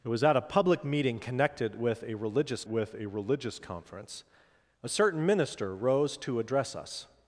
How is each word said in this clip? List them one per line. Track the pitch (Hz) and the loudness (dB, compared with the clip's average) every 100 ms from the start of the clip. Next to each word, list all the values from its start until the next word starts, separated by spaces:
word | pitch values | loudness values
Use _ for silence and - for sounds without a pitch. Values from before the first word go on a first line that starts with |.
It | - | -2
was | 113 | 2
at | 147 | 4
a | 139 | 4
public | - 196 180 170 | 4 2 4 2
meeting | 143 147 131 117 | 2 0 0 -2
connected | 123 127 143 - 113 101 | -4 0 0 2 -4 0
with | 117 113 | -2 0
a | 113 | -4
religious | 110 110 113 143 123 107 | -4 0 0 0 -4 -2
with | 113 107 | -2 -2
a | 104 | -4
religious | 104 104 101 135 120 - | -6 -4 -2 -2 -4 -10
conference. | - 87 - 95 110 - - _ _ _ _ _ | -10 -12 -10 -16 -14 -16 -18 _ _ _ _ _
A | 120 | -6
certain | - 208 160 | 2 4 4
minister | 165 202 139 - 101 | 2 4 2 -2 -6
rose | 95 123 135 143 - | 0 2 4 2 -2
to | - 120 | -2 -2
address | 113 139 127 | 0 0 0
us. | 92 71 - - _ | -8 -10 -14 -14 _